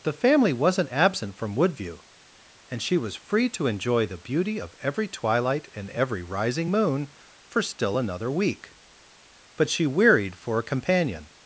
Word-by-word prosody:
The 155 Hz, -, -1 dB
family 250 Hz, -, +5 dB
wasn't 175 Hz, +7 st, +1 dB
absent 135 Hz, -, +2 dB
from 105 Hz, -2 st, -6 dB
Woodview, 125 Hz, -, -1 dB, 0.7 s
and 120 Hz, -3 st, -7 dB
she 175 Hz, -, +1 dB
was -, -, -4 dB
free 230 Hz, +4 st, 0 dB
to 185 Hz, -, -2 dB
enjoy 115 Hz, +1 st, +1 dB
the 95 Hz, -3 st, -10 dB
beauty 175 Hz, -, -2 dB
of -, -, -9 dB
every 145 Hz, +11 st, -2 dB
twilight 125 Hz, -, -1 dB
and 100 Hz, -2 st, -10 dB
every 115 Hz, -5 st, -2 dB
rising 115 Hz, -, -2 dB
moon 150 Hz, -9 st, +1 dB, 0.4 s
for -, -, 0 dB
still 100 Hz, -, -2 dB
another 115 Hz, -1 st, -3 dB
week. 180 Hz, +8 st, -2 dB, 0.8 s
But -, -, +1 dB
she 165 Hz, -, +2 dB
wearied 130 Hz, -, +5 dB
for 115 Hz, +5 st, -3 dB
a -, -, 0 dB
companion. 135 Hz, -, -1 dB
130 Hz, 160 wpm, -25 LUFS, 110-180 Hz, 0.8 s, family